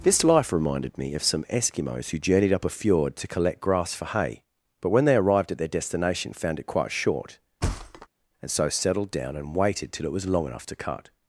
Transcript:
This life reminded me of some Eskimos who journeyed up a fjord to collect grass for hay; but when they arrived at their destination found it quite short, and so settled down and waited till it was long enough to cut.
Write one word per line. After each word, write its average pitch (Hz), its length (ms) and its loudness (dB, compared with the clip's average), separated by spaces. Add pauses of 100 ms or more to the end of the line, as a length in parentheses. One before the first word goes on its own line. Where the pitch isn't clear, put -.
This 196 200 4
life 160 280 6
reminded 71 460 0
me 67 160 -6
of 76 80 -4
some 82 220 0
Eskimos 67 640 -4
who 82 80 -4
journeyed 95 340 4
up 92 140 0
a - 40 2
fjord 80 480 2
to - 100 -10
collect 87 340 0
grass 92 320 0
for - 120 -8
hay; 76 360 -2 (400)
but 90 80 -2
when 123 160 4
they 143 100 6
arrived 98 360 4
at 87 80 -6
their 80 180 -2
destination 87 560 -2
found 82 240 -4
it - 80 -10
quite - 260 -2
short, - 460 -4 (1040)
and 69 100 -10
so 76 160 0
settled 95 420 -2
down 69 280 -6
and 73 180 -8
waited 95 380 -2
till - 100 -8
it 76 80 -4
was 92 160 -4
long 87 200 0
enough 60 180 -12
to - 100 -12
cut. - 360 -10 (160)